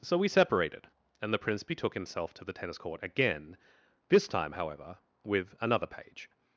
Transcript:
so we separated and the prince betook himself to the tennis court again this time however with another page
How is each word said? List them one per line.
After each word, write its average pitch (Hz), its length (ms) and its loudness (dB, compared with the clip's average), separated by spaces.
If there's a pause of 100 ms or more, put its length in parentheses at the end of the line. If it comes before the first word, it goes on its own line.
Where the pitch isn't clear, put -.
so 175 140 2
we 196 100 4
separated 101 600 4 (340)
and 107 100 -2
the 110 60 2
prince 104 240 -2
betook - 320 -4
himself 90 400 -6
to - 100 -20
the 95 100 -8
tennis 85 260 -10
court - 240 -8
again 85 560 0 (520)
this 196 180 6
time 78 240 -2
however 78 460 -6 (260)
with 101 360 0
another 117 280 2
page - 420 -18 (260)